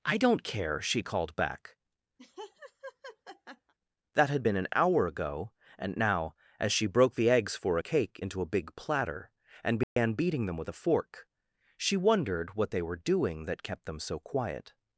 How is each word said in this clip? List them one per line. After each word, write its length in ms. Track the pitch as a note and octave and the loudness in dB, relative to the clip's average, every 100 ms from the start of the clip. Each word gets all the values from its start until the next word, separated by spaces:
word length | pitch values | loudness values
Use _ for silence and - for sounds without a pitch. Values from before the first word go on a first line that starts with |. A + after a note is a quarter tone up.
"I 140 | - G#3 | 0 2
don't 260 | B3 A3+ | 4 4
care," 380 | - G#2+ E2 D2 | 0 -4 -2 -2
she 220 | - A#2+ | 0 -2
called 320 | - G2+ E2 | 0 -2 -2
back. 420 | - D2+ - - _ _ _ _ _ B3 - G#4 _ C#5+ _ C5+ _ C5 A4 - G4+ - C4 _ _ _ _ _ | -2 -2 -4 -16 _ _ _ _ _ -20 -16 -16 _ -20 _ -18 _ -20 -18 -20 -20 -20 -20 _ _ _ _ _
That 160 | - C#3 | 2 2
had 140 | C#3+ | 2
been 140 | A2+ G2 | 2 0
an 120 | F#2 | 0
hour 320 | - F3 E3 F2+ | 2 4 4 2
ago, 440 | D2+ D#2 D2 G2 _ _ - | -2 -6 -4 -10 _ _ -8
and 200 | G2 - | -6 -2
now, 380 | A2 F#2 D#2+ _ _ _ | 0 0 -2 _ _ _
as 120 | G#2+ | -2
she 140 | - G#2+ | 0 2
broke 280 | A2 B2+ | 4 4
the 140 | - A2+ | 4 4
eggs 280 | B2 G2+ - | 4 2 -4
for 220 | G2 E2+ | 0 0
a 40 | |
cake 400 | - D#3 G#2+ - | 2 0 0 -4
into 220 | F#2+ F#2+ | -6 -4
a 40 | |
big 300 | E2 G2+ D#2 | -2 -2 -4
platter, 560 | - - D3 F#2+ D2+ - _ _ - | -12 -4 -2 -2 -6 -12 _ _ -6
and 160 | - A#2 | -2 0
began 360 | A#2+ - A2+ | 0 2 2
beating 300 | A2 F3 D3+ | 2 0 0
them 120 | G2+ E2 | -2 -2
with 120 | D#2+ | -6
a 100 | - | -4
fork, 480 | F3 C3+ - - - _ _ _ _ _ | 2 2 0 -16 -20 _ _ _ _ _
she 200 | - G3 | -2 2
wondered 580 | F#3+ A3 G#2+ F2 E2+ | 4 4 2 -2 -4
what 160 | G#2+ G2+ | -2 0
they 100 | F#2+ | 0
were 140 | E2+ | -2
doing 500 | F2 - F#3 A2+ D#2+ | -4 0 2 0 -2
that 180 | D#2+ F2 | -6 -6
kept 220 | - F2+ | -6 -8
them 140 | - D#2 | -8 -10
so 200 | - D#2+ | -6 -8
quiet. 540 | - C3+ A2 C2+ - _ _ | -4 -4 -4 -6 -12 _ _